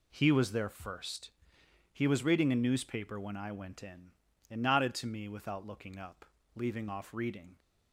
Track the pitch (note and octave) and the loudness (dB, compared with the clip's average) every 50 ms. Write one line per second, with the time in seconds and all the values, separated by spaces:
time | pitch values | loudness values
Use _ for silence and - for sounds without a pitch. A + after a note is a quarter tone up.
0 | _ _ - - C#3 D3+ D3 C3+ B2 G2 G2+ A#2 G#2+ G2 - - - G#2+ F#2 F2+ | _ _ 0 4 6 6 8 6 4 4 0 -2 -2 -2 -6 -10 -10 -10 -10 -8
1 | - - - - - - _ _ - - _ - _ _ _ _ _ _ _ - | -8 -8 -8 -10 -12 -16 _ _ -20 -20 _ -20 _ _ _ _ _ _ _ 2
2 | C#3 C#3+ C#3+ B2 - D#3 E3+ E3 D#3+ C#3 B2+ A#2+ A#2+ B2 C3 C3 - - - A2+ | 4 4 4 4 4 4 4 6 6 4 4 4 4 4 2 2 0 -4 -6 -6
3 | G#2 - G#2+ G#2 G2 G2+ G2+ G2 G2+ G#2 G#2 G2 G2 F#2 F#2 - - G2 F2+ F2+ | -6 -6 -8 -8 -6 -6 -6 -6 -6 -6 -8 -8 -10 -12 -12 -14 -14 -14 -14 -16
4 | F2+ F#2 _ _ _ _ _ _ _ _ A2 A2+ A#2+ B2+ C3+ C#3 C3+ B2 A#2+ - | -20 -20 _ _ _ _ _ _ _ _ -4 0 2 4 4 4 4 2 -2 -4
5 | - A#2 A2 A2 G#2 G2+ G#2 G2+ - A2 G2+ G2 G2+ G#2 G2+ - - G2 F#2 G2 | -6 -6 -6 -6 -8 -8 -10 -8 -8 -8 -8 -6 -8 -10 -12 -12 -12 -14 -12 -12
6 | F#2+ F2+ F2+ _ - _ _ _ _ _ _ A2 A#2+ A#2+ G#2+ A2+ A2 G#2 G2 G2 | -12 -14 -14 _ -20 _ _ _ _ _ _ -2 -2 -2 -2 -2 -4 -4 -6 -8
7 | G2 - - A2+ A#2 A#2+ G#2 G2 E2 F2+ F#2 _ _ _ _ _ _ _ | -8 -8 -6 -4 -4 -4 -4 -6 -16 -18 -20 _ _ _ _ _ _ _